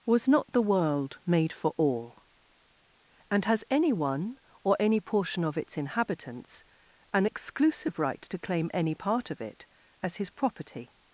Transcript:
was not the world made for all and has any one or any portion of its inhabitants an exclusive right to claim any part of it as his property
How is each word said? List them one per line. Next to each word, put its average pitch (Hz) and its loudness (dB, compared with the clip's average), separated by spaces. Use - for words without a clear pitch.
was 233 4
not 277 4
the 247 4
world 160 2
made 165 2
for 156 -2
all 120 0
and 202 2
has 220 0
any 302 2
one 156 -2
or 196 4
any 214 2
portion 190 -2
of 151 -2
its - -6
inhabitants - -6
an 190 2
exclusive - -2
right 143 -2
to - -8
claim 165 -2
any 160 0
part 226 -2
of 156 -8
it - -12
as 180 -6
his 202 -6
property - -6